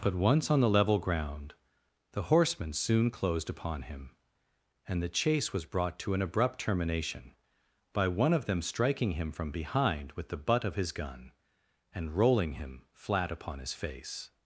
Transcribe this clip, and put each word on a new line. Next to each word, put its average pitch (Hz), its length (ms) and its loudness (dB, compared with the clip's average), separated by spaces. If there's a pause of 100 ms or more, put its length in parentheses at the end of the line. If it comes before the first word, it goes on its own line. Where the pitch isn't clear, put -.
But 95 140 2
once 117 340 4
on 147 120 4
the 120 80 6
level 101 280 6
ground, 76 560 -2 (600)
the 98 100 -4
horsemen 147 500 2
soon 113 380 2
closed 85 400 -2
upon 80 320 -6
him, 67 320 -12 (720)
and 87 160 -2
the 85 120 -6
chase 156 380 0
was 90 100 -2
brought 90 360 -2
to 98 160 -2
an 98 80 0
abrupt 110 360 0
termination 82 760 -2 (580)
by 98 140 2
one 110 260 2
of 143 120 0
them 90 180 0
striking 123 480 0
him 80 200 -2
from 78 200 -4
behind 80 640 -2
with - 160 -10
the 85 80 -4
butt 117 280 2
of 92 100 -4
his 90 160 -2
gun, 64 420 -10 (600)
and 80 240 -4
rolling 104 360 4
him 65 380 -10
flat 92 400 -2
upon 73 280 -8
his 65 160 -8
face. - 560 -10 (140)